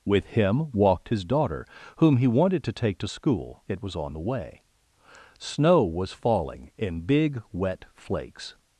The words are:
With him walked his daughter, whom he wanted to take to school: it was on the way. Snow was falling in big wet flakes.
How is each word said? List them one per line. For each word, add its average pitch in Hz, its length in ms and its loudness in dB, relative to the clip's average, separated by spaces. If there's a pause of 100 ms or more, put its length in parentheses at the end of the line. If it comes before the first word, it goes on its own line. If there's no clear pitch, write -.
With 98 240 2
him 120 440 0
walked 98 380 2
his 101 180 -2
daughter, 98 400 -2 (320)
whom 156 200 6
he 127 100 4
wanted 156 360 2
to - 80 -4
take 104 280 -2
to 107 80 -6
school: 80 600 -4
it 95 140 -6
was 98 140 -10
on 73 180 -6
the 76 80 -10
way. 101 420 -8 (760)
Snow 156 460 4
was 90 260 -4
falling 76 640 -4
in 82 280 -6
big 143 360 0 (120)
wet 92 320 -4 (100)
flakes. - 640 -10 (220)